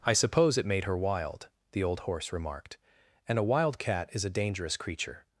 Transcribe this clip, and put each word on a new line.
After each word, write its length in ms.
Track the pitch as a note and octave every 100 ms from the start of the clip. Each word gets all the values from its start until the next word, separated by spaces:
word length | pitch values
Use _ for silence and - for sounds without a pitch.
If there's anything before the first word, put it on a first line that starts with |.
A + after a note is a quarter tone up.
"I 100 | -
suppose 440 | A2+ A2+ D#3+ E3 B2
it 80 |
made 200 | G2+ G2
her 120 | G2 F2+
wild," 520 | F#2+ F#2+ D2+ - - _ _
the 100 | G2+
old 180 | F#2 F2
horse 320 | - E2+ -
remarked. 440 | F2 D#2 C#2+ - - _ _ _ _ -
"And 100 | A2+
a 60 |
wild 340 | G#2+ C#3 E3 C3
cat 320 | - F#2 E2+
is 120 | -
a 60 | F#2+
dangerous 440 | G2 G#2 F#2+ E2
creature." 500 | - - E2 - B1+ _ _